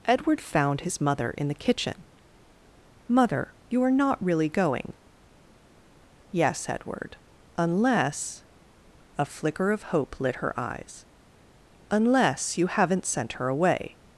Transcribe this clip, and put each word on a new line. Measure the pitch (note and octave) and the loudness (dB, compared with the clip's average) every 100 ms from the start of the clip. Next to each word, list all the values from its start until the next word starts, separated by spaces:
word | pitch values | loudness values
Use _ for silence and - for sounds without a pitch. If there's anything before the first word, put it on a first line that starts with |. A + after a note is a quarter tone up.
Edward | - B3+ - D4+ | 2 2 2 0
found | - D#3+ C#3+ C#3+ | 0 2 2 0
his | F3 - | -4 -2
mother | C#3+ C#3+ A#2+ | 0 0 -2
in | - C#3+ | -2 -4
the | |
kitchen. | D3 - A#3+ - - - - - - - - - - - - - | -2 0 0 -2 -6 -16 -20 -20 -20 -20 -20 -20 -20 -20 -20 0
'Mother, | B3 A#3+ C3+ - - - | 2 4 0 -6 -14 -4
you | A#3+ | 0
are | B3+ | 2
not | C4 C#4 - | 4 2 0
really | F3+ E3 D#3 | 0 2 2
going?' | G3 E3+ B2+ - - - - - - - - - - - - - - - | 2 0 0 -6 -16 -20 -20 -20 -20 -20 -20 -20 -20 -20 -20 -20 -20 -6
'Yes, | F3 C#3 - - | 0 0 0 -6
Edward, | - - - - - - - - - | -6 -8 -10 -10 -14 -20 -20 -10 -2
unless' | E3+ F3 B3+ A3 C3+ - - - - - - - - - - - | 0 2 2 2 0 -2 -10 -12 -20 -20 -20 -20 -20 -20 -10 -4
a | |
flicker | C#3+ - D#3 - F#3+ | -4 -2 -4 0 -2
of | G#3+ | -2
hope | - E3+ B2+ - | 0 -2 -2 -2
lit | C3 - | -4 -2
her | D3+ - | -4 -4
eyes | B2 - - - - - - - - - - - - | -6 -8 -12 -18 -20 -20 -20 -20 -20 -20 -20 -20 -2
'unless | G#3 A3+ C4 F3 C#3 - - | 2 4 6 4 2 -4 -2
you | F3+ | 0
haven't | - E3+ F#3 | 2 2 2
sent | - - A#2 | -2 -6 -6
her | - B2+ | -4 -2
away.' | C3+ F3+ C3+ - - - | 2 2 0 -4 -16 -20